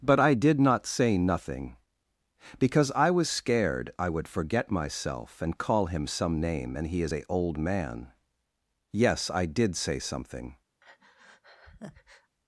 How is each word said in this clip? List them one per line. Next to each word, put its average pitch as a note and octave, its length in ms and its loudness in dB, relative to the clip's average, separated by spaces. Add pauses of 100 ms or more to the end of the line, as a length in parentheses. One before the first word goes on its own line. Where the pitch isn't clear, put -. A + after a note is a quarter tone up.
But C#3 160 6
I C#3+ 140 6
did C#3 260 4
not C3+ 280 4
say A#2 300 2
nothing C#2+ 600 0 (800)
because C#3 360 4
I D3+ 180 4
was F3+ 180 2
scared E2+ 720 0
I F2+ 80 -2
would D#2+ 220 -4
forget F#2+ 420 -2
myself C#2+ 720 -6
and E2 160 -4
call G#2+ 300 0
him D#2 200 -4
some E2+ 320 -2
name C#2 380 -4
and E2 100 -4
he E2+ 160 -2
is D#2+ 100 -4
a D2+ 200 -6
old F2 260 -2
man. D2 560 -4 (800)
Yes G#2 380 0
I F2+ 160 -2
did F2 280 -2
say C#2+ 240 -4
something. B1+ 580 -10 (1900)